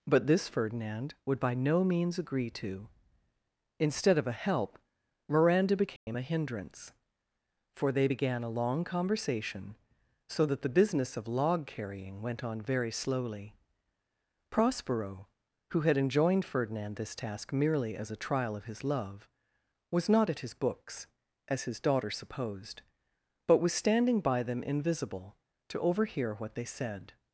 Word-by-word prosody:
But 140 -3 +5
this 160 +6 +4
Ferdinand 115 +3 -3
would 135 -2 0
by 125 0 +1
no 145 +8 +3
means 175 -1 +1
agree 135 -8 -2
to. 100 0 -8 0.9
Instead 155 +4 +4
of 150 - +2
a - - 0
help 115 - -2 0.5
Miranda 175 +6 +6
became 120 - -3
a 125 - -3
hindrance, 130 - -5 0.8
for 140 -1 +1
they 135 0 +4
began 130 -3 0
a 115 - -4
long 120 +8 -1
conversation, 145 - -2 0.5
so 155 - +3
that 140 -3 -1
the 140 - 0
business 145 - +3
of 115 -1 -6
log 150 +6 +1
carrying 100 -4 -9
went 120 0 -5
on 110 -2 -5
very 125 0 -1
slowly. 110 -5 -4 1.0
Prospero, 115 - 0 0.4
who 170 - +2
had 155 -2 +4
enjoined 150 +8 +4
Ferdinand 110 -5 -3
this 110 -2 -6
task 105 +1 -8
merely 140 -5 +1
as 105 +1 -7
a 110 - -6
trial 130 -7 -1
of 105 0 -10
his 115 +3 -10
love, 105 -8 -3 0.6
was 175 +1 +1
not 220 0 +6
at 155 - -2
his 125 -4 -8
books, - - -4 0.4
as 135 -1 -1
his 120 -3 -6
daughter 130 -8 +2
supposed, 110 -4 -7 0.6
but 165 - +9
was 175 0 +2
standing 230 +1 +4
by 130 -6 +2
them 125 0 -4
invisible, 140 - -3 0.3
to - - -4
overhear 170 - 0
what 110 0 -9
they 120 - -5
said. 105 -8 -7
130 Hz, 150 wpm, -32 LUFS, 110-160 Hz, 1.0 s, but